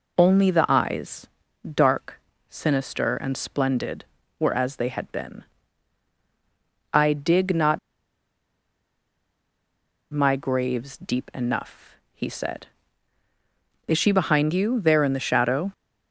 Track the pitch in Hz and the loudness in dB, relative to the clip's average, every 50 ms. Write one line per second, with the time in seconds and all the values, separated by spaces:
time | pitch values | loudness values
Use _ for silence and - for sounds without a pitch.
0 | _ _ _ - 175 185 190 196 196 190 175 170 - - 135 131 - - - 80 | _ _ _ 4 6 6 6 4 4 4 4 2 2 4 2 2 2 0 -4 -6
1 | 73 - - - - _ _ _ _ _ _ _ - 160 147 - 147 131 139 - | -8 -10 -12 -14 -14 _ _ _ _ _ _ _ -14 -6 0 2 4 4 2 0
2 | _ - - _ _ _ _ _ _ _ - - - 160 143 135 135 - - - | _ -16 -20 _ _ _ _ _ _ _ -16 -4 -2 0 0 0 -2 -6 -6 -4
3 | 123 120 123 - - 135 135 - - - _ 143 135 135 135 120 123 104 80 - | -2 -2 -4 -4 -6 -6 -6 -6 -8 -6 _ -2 0 0 0 -2 -4 -6 -8 -10
4 | - _ _ _ _ _ _ _ 160 139 - 123 127 131 135 - 120 127 - - | -14 _ _ _ _ _ _ _ -2 0 0 0 -2 -2 -2 -4 -6 -4 -4 -8
5 | - _ - - 64 - - - - _ _ _ _ _ _ _ _ _ _ _ | -10 _ -8 -8 -8 -8 -14 -18 -20 _ _ _ _ _ _ _ _ _ _ _
6 | _ _ _ _ _ _ _ _ _ _ _ _ _ _ _ _ _ _ - 151 | _ _ _ _ _ _ _ _ _ _ _ _ _ _ _ _ _ _ 2 2
7 | 151 151 151 147 143 - 170 185 190 185 175 165 156 151 156 - _ _ _ _ | 4 4 0 0 0 2 2 2 2 0 0 0 2 0 0 -2 _ _ _ _
8 | _ _ _ _ _ _ _ _ _ _ _ _ _ _ _ _ _ _ _ _ | _ _ _ _ _ _ _ _ _ _ _ _ _ _ _ _ _ _ _ _
9 | _ _ _ _ _ _ _ _ _ _ _ _ _ _ _ _ _ _ _ _ | _ _ _ _ _ _ _ _ _ _ _ _ _ _ _ _ _ _ _ _
10 | _ _ 147 147 143 139 135 135 - 135 131 127 127 127 123 120 127 139 - - | _ _ -2 2 2 2 2 0 -2 -2 0 0 0 0 -2 -4 -6 -8 -16 -16
11 | - - 120 127 - - - 135 123 120 123 - - - - - - - - _ | -6 -4 -4 -4 -6 -8 -8 -4 -2 -2 -2 -4 -6 -10 -18 -20 -20 -20 -20 _
12 | _ _ _ _ 127 117 - - - - - - - _ _ _ _ _ _ _ | _ _ _ _ -8 -8 -6 -6 -6 -6 -8 -10 -16 _ _ _ _ _ _ _
13 | _ _ _ _ _ _ _ _ _ _ _ _ _ _ _ _ _ - 165 - | _ _ _ _ _ _ _ _ _ _ _ _ _ _ _ _ _ -2 -2 2
14 | - 208 196 190 - - 156 147 151 156 165 185 202 220 254 233 170 165 156 151 | 2 4 4 2 2 2 2 2 2 0 0 0 0 0 -2 0 2 4 4 4
15 | 147 135 135 131 - - 131 123 123 120 127 143 175 196 - _ _ _ _ _ | 4 2 0 -2 -2 0 2 2 2 2 0 -2 -2 -6 -8 _ _ _ _ _
16 | _ _ | _ _